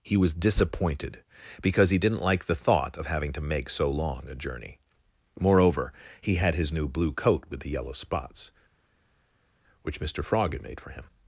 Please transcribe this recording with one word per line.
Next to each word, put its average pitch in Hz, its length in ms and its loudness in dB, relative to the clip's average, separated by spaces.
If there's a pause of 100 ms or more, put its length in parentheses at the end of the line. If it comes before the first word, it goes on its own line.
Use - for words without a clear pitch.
He 101 140 0
was 90 160 4
disappointed, 85 880 0 (380)
because 95 300 4
he 95 80 4
didn't 104 220 0
like 95 240 0
the 82 100 0
thought 71 420 0
of 78 120 -10
having 73 260 -4
to 76 80 -8
make 73 280 -4
so 73 220 0
long 69 380 -4
a 69 60 -12
journey. 64 440 -12 (600)
Moreover, 90 540 4 (280)
he 95 160 0
had 85 180 2
his 80 180 -2
new 78 160 -2
blue 80 240 -2
coat 90 360 2
with 69 120 -10
the 71 100 -10
yellow 65 220 -6
spots, - 580 -8 (1300)
which - 180 -10
Mister - 220 -4
Frog 107 320 0
had - 100 -8
made - 180 -12
for - 120 -18
him. - 140 -14 (220)